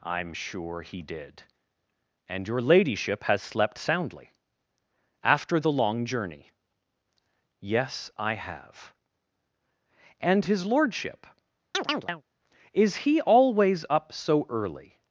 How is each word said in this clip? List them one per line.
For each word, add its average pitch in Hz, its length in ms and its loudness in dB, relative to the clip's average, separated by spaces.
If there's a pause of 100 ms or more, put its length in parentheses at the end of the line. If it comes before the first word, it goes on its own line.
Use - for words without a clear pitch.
"I'm 87 300 -6
sure 85 500 -8
he 87 200 -12
did. 76 420 -14 (840)
And 95 200 -8
your 120 140 -4
Ladyship 127 640 2
has 101 160 2
slept - 360 -2
soundly. 151 540 -6 (920)
After 147 360 2
the 151 120 2
long 120 340 0
journey," 104 460 -6 (1080)
"Yes, 113 560 -4
I 107 200 -2
have. - 580 -14 (1300)
And 190 260 2
his 185 200 -2
Lordship, 254 600 -2 (1500)
is 208 360 2
he 302 140 4
always 202 680 4
up 151 240 0
so 151 340 2
early?" 87 500 -6 (120)